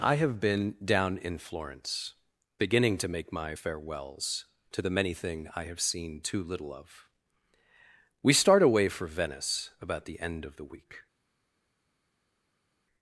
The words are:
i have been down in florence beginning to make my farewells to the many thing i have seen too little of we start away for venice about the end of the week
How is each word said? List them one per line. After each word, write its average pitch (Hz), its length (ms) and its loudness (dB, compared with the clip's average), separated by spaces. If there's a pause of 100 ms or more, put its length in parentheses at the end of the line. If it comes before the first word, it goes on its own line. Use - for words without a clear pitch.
i 139 120 4
have 147 240 2
been 101 440 2
down 95 360 4
in 87 180 -4
florence - 760 -8 (420)
beginning 113 400 4
to 92 100 -4
make 85 240 -6
my 80 240 -6
farewells 76 920 -8 (260)
to - 100 -4
the 92 80 -2
many 92 240 0
thing 80 440 -6
i 85 80 -6
have 85 160 -10
seen 80 400 -4
too 101 200 -4
little 80 320 -8
of - 360 -20 (1120)
we 131 80 6
start 196 320 8
away 110 240 6
for 90 200 -4
venice 78 640 -4 (100)
about 85 240 -6
the 80 160 -10
end 82 240 -6
of 71 100 -12
the 78 80 -12
week - 380 -18 (2000)